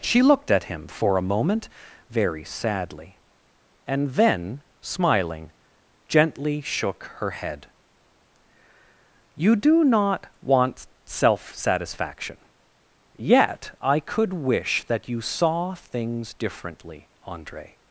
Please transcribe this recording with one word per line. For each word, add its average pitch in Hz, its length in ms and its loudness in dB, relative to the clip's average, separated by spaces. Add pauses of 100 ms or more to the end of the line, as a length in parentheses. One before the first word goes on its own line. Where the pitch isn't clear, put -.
She - 200 2
looked 269 300 4
at 98 140 4
him 78 220 -10
for 98 300 0
a 92 40 2
moment 117 480 0 (400)
very 92 340 -2
sadly, 90 760 -6 (640)
and 139 280 -4
then, 131 500 0 (180)
smiling, 87 720 -2 (560)
gently 151 540 2
shook - 420 -6 (140)
her 101 140 -4
head. 76 360 -10 (1700)
"You 208 200 4
do 311 280 4
not 208 440 2 (140)
want 127 460 2 (180)
self - 500 2
satisfaction... 87 840 -4 (840)
Yet - 600 2
I 139 180 2
could 208 340 -2
wish 131 520 0
that 113 240 -2
you 117 100 -4
saw 170 560 -2
things 117 600 -8
differently, 85 760 -8 (160)
Andre. 78 540 -14 (120)